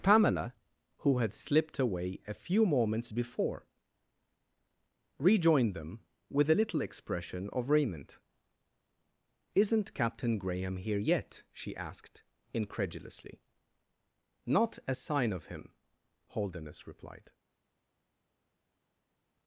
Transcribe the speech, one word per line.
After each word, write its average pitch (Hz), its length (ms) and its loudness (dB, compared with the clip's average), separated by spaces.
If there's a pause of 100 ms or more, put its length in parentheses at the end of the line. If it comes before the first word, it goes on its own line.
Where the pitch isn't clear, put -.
Pamela, 127 520 4 (440)
who 131 220 2
had 117 140 0
slipped - 440 0
away 92 500 -2
a 107 60 -6
few 214 320 2
moments 117 460 2
before, 120 560 -4 (1500)
rejoined 156 560 4
them 82 260 -8 (300)
with 143 200 2
a 156 40 6
little 185 280 2
expression 95 720 -4
of 127 160 -4
raiment. 120 520 -2 (1300)
"Isn't 214 400 2
Captain 117 440 0
Graham 92 380 -2
here 101 240 -2
yet?" 139 420 -2 (100)
she - 240 -10
asked - 460 -12 (300)
incredulously. 92 880 -4 (1040)
"Not 202 400 2
a 135 80 -2
sign 127 400 0
of 90 140 -4
him," - 260 -12 (560)
Holderness 85 580 -6
replied. - 460 -16 (2250)